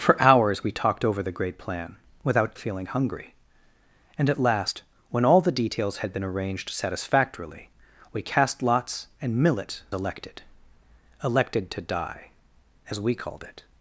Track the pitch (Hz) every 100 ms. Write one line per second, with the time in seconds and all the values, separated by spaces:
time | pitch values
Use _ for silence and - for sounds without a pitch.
0 | - - 131 131 107 98 110 - 113 -
1 | 113 98 95 90 92 - - 87 85 110
2 | _ _ 143 117 110 - 113 95 92 131
3 | 131 - - _ _ _ _ _ _ _
4 | _ - 143 139 123 107 92 - _ _
5 | _ 120 123 180 180 127 110 - 101 -
6 | 101 95 95 92 95 95 - - 95 90
7 | - 135 127 - 82 76 - _ _ _
8 | - 107 - - 135 - 123 123 - -
9 | - _ 131 113 165 110 - - - 95
10 | 95 - - - - - - _ _ -
11 | _ _ 135 123 - 117 92 - 85 90
12 | 80 - - _ _ _ _ _ - 104
13 | 107 120 - - - - _ _